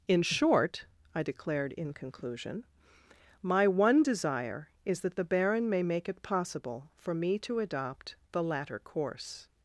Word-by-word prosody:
"In 180 -3 +6
short," 295 - +4 0.3
I - - -1
declared 140 -2 -3
in 155 -4 -6
conclusion, 130 - -9 0.8
"my 190 +2 +5
one 220 +11 +7
desire 150 - -2 0.2
is 185 -3 -1
that 185 0 -3
the 190 - 0
Baron 200 +6 +2
may 185 -3 +2
make 170 +1 -1
it 190 - -8
possible 155 - -4
for 175 - -4
me 175 +4 +1
to 235 +1 -3
adopt 135 - -5 0.2
the 175 -1 0
latter 145 -8 -3
course." - - -7
175 Hz, 150 wpm, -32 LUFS, 145-195 Hz, 0.8 s, one